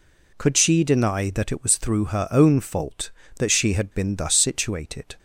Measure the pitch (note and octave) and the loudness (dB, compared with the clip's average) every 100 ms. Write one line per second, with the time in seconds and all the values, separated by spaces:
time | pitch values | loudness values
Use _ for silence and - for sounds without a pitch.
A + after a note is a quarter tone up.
0 | _ _ _ - C#3+ C#3 - E3 D3 B2+ | _ _ _ -2 0 2 2 2 4 2
1 | A2+ F#2+ G2 F#2+ G#2 - - - - G#2+ | 2 0 -4 -4 -4 -4 -2 -2 0 0
2 | G#2+ G#2 F#2+ C3+ D#3 C#3 - F#2 E2 - | 0 -2 0 4 6 4 0 -6 -6 -8
3 | - - - - A#2 - A2+ F#2+ G2 - | -12 -12 -20 -6 -2 0 0 -2 -2 -2
4 | F#2+ G2 D#2+ - - - - F2+ D2+ - | -2 -4 0 0 0 -2 -6 -6 -8 -14
5 | - - | -16 -20